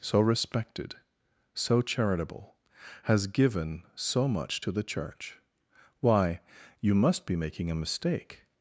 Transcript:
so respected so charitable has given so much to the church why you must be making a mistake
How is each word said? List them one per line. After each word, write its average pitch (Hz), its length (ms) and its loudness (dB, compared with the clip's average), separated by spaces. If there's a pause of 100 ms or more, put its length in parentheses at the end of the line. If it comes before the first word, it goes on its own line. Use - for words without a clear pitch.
so - 160 2
respected - 760 0 (580)
so 120 300 2
charitable 98 720 -2 (480)
has 101 240 2
given 95 560 0 (140)
so 131 320 -2
much 90 320 -4
to - 120 -4
the 104 120 -2
church - 560 -10 (640)
why 98 400 4 (420)
you 101 120 4
must 123 300 4
be 92 100 -2
making 82 360 -4
a 80 40 -2
mistake - 720 -6 (160)